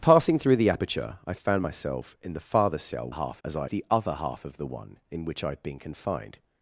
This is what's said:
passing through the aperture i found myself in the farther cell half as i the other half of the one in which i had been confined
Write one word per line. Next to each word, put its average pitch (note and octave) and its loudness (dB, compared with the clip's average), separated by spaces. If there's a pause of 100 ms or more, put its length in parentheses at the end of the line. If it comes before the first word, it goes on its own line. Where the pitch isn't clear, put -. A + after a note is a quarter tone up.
passing D#3+ 8
through C3+ 6
the A2+ 4
aperture B1+ -2
i F2+ -4
found G2 0
myself C#2+ -6
in F2 -10
the D2+ -8
farther G2+ 2
cell A#1+ -6
half C2 -6
as D2+ -6
i C#2 -4
the - -6
other G#2+ 0
half C#2 -8
of C#2+ -12
the D2 -8
one G#1+ -12 (120)
in E2 -8
which D#2+ -6
i D2+ -4
had C#2 -10
been C#2 -10
confined D2 -8 (240)